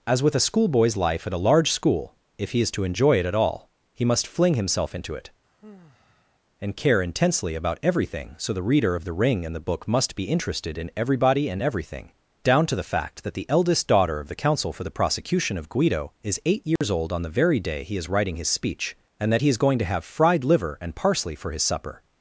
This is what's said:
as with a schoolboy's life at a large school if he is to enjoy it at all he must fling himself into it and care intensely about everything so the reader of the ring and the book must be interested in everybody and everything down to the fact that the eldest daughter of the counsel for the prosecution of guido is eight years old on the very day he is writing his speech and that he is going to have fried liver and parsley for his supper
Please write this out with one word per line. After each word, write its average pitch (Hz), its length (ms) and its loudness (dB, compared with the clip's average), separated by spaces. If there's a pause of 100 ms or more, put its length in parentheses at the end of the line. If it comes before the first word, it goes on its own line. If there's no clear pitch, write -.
as 127 160 2
with 147 100 4
a 135 60 2
schoolboy's 120 580 4
life 85 300 0
at 90 60 -4
a 87 140 0
large 151 240 4
school 85 440 0 (240)
if 101 140 -6
he 120 80 2
is 104 100 0
to 101 120 -4
enjoy 101 360 2
it 87 60 0
at 90 100 -4
all - 340 -2 (240)
he - 100 -4
must 120 220 2
fling 175 300 0
himself 95 400 -2
into - 180 -8
it - 160 -12 (1300)
and 101 140 -6
care 113 260 2
intensely 90 520 0
about 82 280 -2
everything 85 560 -2
so - 160 -4
the 90 80 -4
reader 110 320 2
of 82 100 -2
the 85 80 -6
ring 92 340 0
and 80 80 -6
the 78 120 -8
book 87 200 -4
must 123 300 0
be 95 140 -4
interested 87 480 -4
in 82 180 -6
everybody 131 540 2
and 92 120 -4
everything 95 520 -4 (300)
down 139 240 4
to - 80 -2
the 90 120 -4
fact - 360 -4
that 104 100 -6
the 95 160 -6
eldest 170 360 2
daughter 85 360 4
of 73 80 -14
the - 120 -8
counsel 143 300 0
for - 140 -8
the 82 120 -8
prosecution 104 600 -2
of 78 100 -6
guido 101 460 0 (100)
is 104 220 -4
eight 190 200 0
years 156 240 0
old 82 220 0
on 85 100 -2
the 82 80 -4
very 131 300 2
day 76 240 -4
he 95 140 -6
is 80 100 -6
writing 95 300 0
his 80 100 -6
speech - 480 -4 (240)
and 107 140 2
that 120 80 2
he 147 80 4
is 123 100 2
going 135 220 2
to 95 120 -2
have 85 120 -2
fried 160 400 2
liver 107 360 2
and 85 140 -6
parsley 90 400 -2
for 80 160 -6
his 78 140 -4
supper - 400 -4 (160)